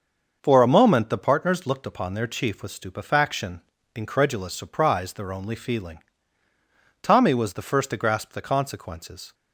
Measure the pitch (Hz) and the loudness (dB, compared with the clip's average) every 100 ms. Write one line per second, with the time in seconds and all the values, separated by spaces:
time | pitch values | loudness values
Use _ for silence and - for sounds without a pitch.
0 | _ _ _ _ - 131 120 165 247 131 | _ _ _ _ 4 6 8 6 6 4
1 | 110 117 - 147 175 185 127 135 - - | 2 -4 0 0 0 -4 -4 -6 -8 -8
2 | 92 101 117 - 123 - 101 - 92 - | -8 -6 -6 -4 -6 -6 -14 -14 -14 -14
3 | - 147 147 - 98 87 _ _ _ - | 0 0 0 -4 -10 -10 _ _ _ -12
4 | 107 - 143 120 90 - 95 - 156 98 | -4 0 2 0 -8 -12 -10 0 0 0
5 | 92 - 95 95 98 113 - 117 90 80 | -4 -10 -10 -8 -8 -8 -6 -6 -6 -16
6 | _ _ _ _ _ _ _ _ _ _ | _ _ _ _ _ _ _ _ _ _
7 | - 220 226 123 110 - - 139 - 113 | 4 4 6 2 -2 -6 -2 -2 -2 -2
8 | 113 107 - - - 135 139 101 - 82 | 0 -2 -6 -12 -2 -2 -2 -10 -12 -14
9 | - 85 - _ _ | -14 -18 -20 _ _